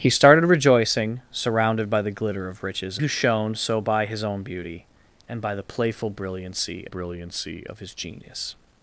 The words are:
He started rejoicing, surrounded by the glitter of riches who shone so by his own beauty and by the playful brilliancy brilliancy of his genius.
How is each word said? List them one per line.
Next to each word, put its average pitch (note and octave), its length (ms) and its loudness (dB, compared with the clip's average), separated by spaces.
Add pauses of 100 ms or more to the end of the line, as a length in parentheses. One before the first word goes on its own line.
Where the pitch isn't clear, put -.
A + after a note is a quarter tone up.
He C3+ 80 6
started D#3 380 8
rejoicing, B2 720 4 (120)
surrounded A2 560 0
by G#2+ 140 2
the G#2 80 -2
glitter G2 400 -4
of F#2 140 -12
riches F#2+ 340 -8
who D3 100 -2
shone A2 480 0
so A2 260 -2
by G#2+ 260 0
his G#2+ 180 -6
own G2+ 180 -4
beauty F2 400 -10 (460)
and A#2 120 -8
by G#2+ 140 -4
the G2 80 -8
playful A2+ 480 -2
brilliancy F#2 760 -8
brilliancy F2 840 -10
of - 100 -16
his F#2 140 -14
genius. - 640 -12 (280)